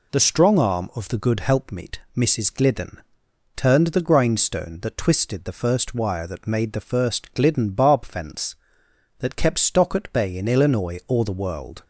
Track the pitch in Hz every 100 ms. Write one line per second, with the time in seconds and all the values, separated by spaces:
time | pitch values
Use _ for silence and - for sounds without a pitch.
0 | _ 139 - - 185 202 110 90 95 -
1 | 104 110 123 110 - 135 - 92 - -
2 | _ - 123 - 104 - 135 113 87 -
3 | _ _ _ _ _ - 131 139 165 185
4 | 165 151 120 110 - - 82 85 110 -
5 | - 160 - 95 - - 120 123 - 120
6 | 110 87 85 90 - 110 113 107 - 123
7 | 123 - - - 143 147 107 98 135 139
8 | - 90 78 - - - _ _ _ _
9 | _ _ 135 - 160 165 - 180 180 127
10 | - 123 98 92 104 127 147 120 87 90
11 | - 123 104 95 95 78 64 -